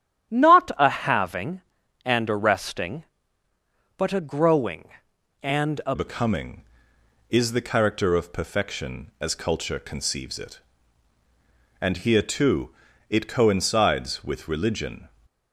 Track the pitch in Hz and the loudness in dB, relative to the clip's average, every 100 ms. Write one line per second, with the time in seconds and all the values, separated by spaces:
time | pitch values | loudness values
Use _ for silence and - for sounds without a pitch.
0 | _ _ _ 233 311 349 349 - 139 - | _ _ _ 4 8 8 6 2 2 4
1 | - 117 90 92 107 185 _ _ _ _ | 0 0 0 -4 -8 -10 _ _ _ _
2 | 123 120 113 104 107 95 - - 90 127 | -2 0 0 0 2 2 -2 -8 -8 -8
3 | - _ _ _ _ _ _ _ _ _ | -16 _ _ _ _ _ _ _ _ _
4 | 190 196 147 143 165 160 107 82 - - | -2 -2 -4 0 4 4 0 -8 -16 -20
5 | _ _ _ _ 143 147 151 147 - 131 | _ _ _ _ -4 -2 -2 -4 -4 -4
6 | 87 - 117 85 62 - _ _ _ _ | -6 -2 -2 -2 -6 -16 _ _ _ _
7 | _ _ _ 117 117 120 - 120 107 - | _ _ _ 0 0 -4 -2 2 2 2
8 | 98 87 - - 82 104 - - 67 62 | 0 0 -2 -10 -4 -4 -4 -8 -8 -10
9 | 60 _ 82 - - 80 - 71 - 69 | -16 _ -8 -4 -2 -2 -2 -8 -8 -8
10 | - 69 64 - - - _ _ _ _ | -6 -8 -10 -12 -12 -16 _ _ _ _
11 | _ _ _ _ _ _ _ _ 95 92 | _ _ _ _ _ _ _ _ -4 -2
12 | 120 110 - - 143 78 62 _ _ _ | 2 2 2 0 2 2 -4 _ _ _
13 | _ 110 - - 110 95 - 113 98 69 | _ -4 -2 2 4 4 0 2 2 2
14 | 62 - - 67 - 78 110 110 69 52 | -4 -10 -8 -8 -6 -2 -2 -4 -8 -12
15 | 65 _ _ _ _ | -20 _ _ _ _